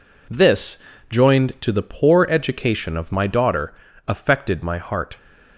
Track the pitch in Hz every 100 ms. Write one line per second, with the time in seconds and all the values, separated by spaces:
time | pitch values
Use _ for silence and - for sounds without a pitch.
0 | _ _ - 117 180 101 - - - -
1 | _ 113 131 135 131 - - 104 - -
2 | 147 175 180 160 - - 123 107 - 82
3 | 82 95 101 117 123 82 73 - _ _
4 | - - - 135 - 82 82 85 - 98
5 | - - _ _ _